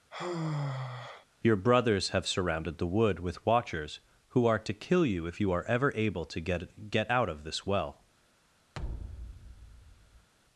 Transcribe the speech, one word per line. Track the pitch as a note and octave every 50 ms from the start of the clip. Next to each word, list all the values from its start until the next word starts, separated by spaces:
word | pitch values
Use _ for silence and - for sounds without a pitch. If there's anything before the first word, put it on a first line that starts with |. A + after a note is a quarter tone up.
| _ _ - - F3 F3+ F3 E3 D#3+ D#3+ D3+ D3 C#3+ C#3 C3 C3 C3 B2+ B2 B2 B2 - - - _ _ _ _
Your | - A2+ A2
brothers | F#2+ F#2 A#2+ B2 B2 A2+ A#2+ G#2 F#2+ - -
have | - F#2+ -
surrounded | - - G2+ F2+ F2 D#2+ D#2+ D#2+ E2+ D2+ -
the | F2+
wood | F2 F2+ A2 A2+ G#2 F2+ D#2+
with | F2 F2+ E2 - _
watchers | A2 A2+ A#2+ A#2 - - D#2+ D2+ D2 - - _ _ _ _ _ _
who | - B2+ A#2+
are | A#2 A2 G#2+
to | - -
kill | G2 - - - F3+ F3+ E3+
you | B2 F#2+ E2+ E2
if | F2 E2+ -
you | G#2 F#2+
are | F2+ F2 -
ever | - A#2 A#2+ C#3 C#3
able | - A2 A2 G#2+ F2 F2+ D#2+
to | - - F#2+
get | D#2+ F#2 F2+ E2+ F2 - _ - G#2 G#2
get | - A2 A2 -
out | A#2+ B2+ A#2 F#2+
of | D#2 D2 D2+
this | D#2+ - - -
well. | F#2+ G2 G2 D#2 C#2+ - - _ _ _ _ _ _ _ _ _ _ _ _ _ _ _ - - - - - - - - - - - - - - - - - - - - - - - - _ - _ - - _ _ _ _ _ _ _